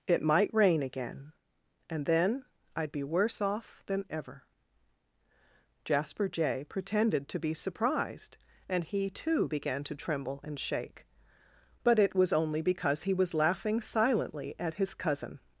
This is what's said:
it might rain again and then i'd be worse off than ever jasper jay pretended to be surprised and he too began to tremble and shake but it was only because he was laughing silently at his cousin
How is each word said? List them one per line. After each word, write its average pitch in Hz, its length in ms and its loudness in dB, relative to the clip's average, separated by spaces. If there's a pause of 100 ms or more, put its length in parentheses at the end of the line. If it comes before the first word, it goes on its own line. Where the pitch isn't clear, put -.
it 175 160 4
might 160 300 4
rain 190 280 4
again 135 500 -6 (560)
and 151 200 -4
then 185 380 2 (300)
i'd 156 160 -2
be 143 120 -4
worse 175 360 0
off 208 460 -4
than 196 240 -2
ever 135 360 -8 (1400)
jasper 151 420 0
jay 143 400 -2
pretended 190 600 0
to 170 120 -6
be 156 140 -2
surprised 175 840 -4 (300)
and 180 180 0
he 196 240 -2
too 269 380 0
began 143 360 -2
to 147 120 -6
tremble 139 480 -4
and 151 140 -6
shake - 480 -6 (760)
but 233 160 6
it 202 160 4
was 185 160 6
only 156 300 2
because 160 420 0
he 190 100 0
was 180 200 2
laughing 180 480 2
silently 175 760 0
at 165 180 -4
his 196 180 -2
cousin 147 460 -4 (200)